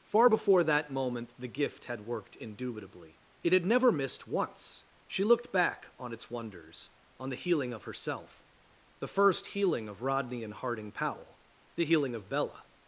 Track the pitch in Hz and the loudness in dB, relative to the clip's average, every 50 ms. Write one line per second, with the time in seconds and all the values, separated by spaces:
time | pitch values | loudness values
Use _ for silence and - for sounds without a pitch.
0 | _ - - 214 240 247 214 - - 202 190 180 165 151 147 151 156 - 135 135 | _ 2 4 6 8 8 6 6 4 6 6 6 6 4 2 2 0 0 -2 -2
1 | 131 127 120 120 120 - _ - 123 117 98 135 143 123 - - - - 120 110 | -2 -2 -2 -4 -6 -10 _ -10 -10 -8 -2 0 -2 -2 -2 -8 -8 -8 -8 -6
2 | 104 113 120 110 101 - - - 135 110 104 104 127 127 113 107 98 92 - 90 | -4 -6 -6 -6 -6 -10 -14 -12 -12 -12 -8 -6 -6 -6 -6 -8 -10 -12 -16 -18
3 | 85 80 - _ _ _ _ _ - 170 175 185 165 185 233 254 254 247 180 143 | -18 -20 -20 _ _ _ _ _ 2 4 4 4 4 4 4 6 6 4 4 4
4 | 135 127 - - - 110 127 190 175 - - - - - - - - _ _ _ | 0 -2 -4 -6 -6 -4 -2 -2 -2 -4 -4 -8 -6 -6 -8 -10 -12 _ _ _
5 | _ _ - 180 202 214 240 233 - - - 185 170 147 123 - - - - - | _ _ -2 0 4 4 4 4 4 -2 0 2 2 2 -2 -6 -16 -20 -14 -12
6 | 131 117 117 110 - - 117 120 117 110 92 87 78 80 - - - - _ _ | -8 -8 -8 -8 -8 -6 -6 -6 -6 -6 -10 -12 -16 -12 -10 -10 -10 -10 _ _
7 | _ _ _ - 127 135 131 - - 175 170 151 131 123 120 107 - 117 104 - | _ _ _ -10 -6 -6 -6 -4 0 2 2 2 2 -2 -6 -6 -8 -6 -4 -2
8 | - 151 135 117 87 - - - - _ _ _ _ _ - _ _ _ _ _ | -2 -2 -2 -6 -8 -14 -20 -20 -20 _ _ _ _ _ -20 _ _ _ _ _
9 | 147 - - 196 202 196 175 - - - - 202 202 185 151 120 110 107 101 98 | -8 -2 2 4 4 4 4 2 -2 -4 -2 0 2 2 2 0 -2 -6 -8 -4
10 | 120 135 135 135 135 120 123 120 113 104 104 - - 127 120 110 107 104 - - | -2 0 0 0 -2 -2 -4 -6 -6 -6 -8 -6 -4 -4 -4 -4 -6 -10 -6 -4
11 | 151 143 110 - - - - _ - _ _ _ _ _ _ - 170 147 165 156 | -4 -4 -4 -6 -12 -20 -20 _ -20 _ _ _ _ _ _ -4 2 2 2 2
12 | 143 131 120 110 95 95 135 147 139 104 - - - _ _ _ _ | 2 0 -4 -6 -6 -4 -2 -2 -2 -2 -6 -14 -20 _ _ _ _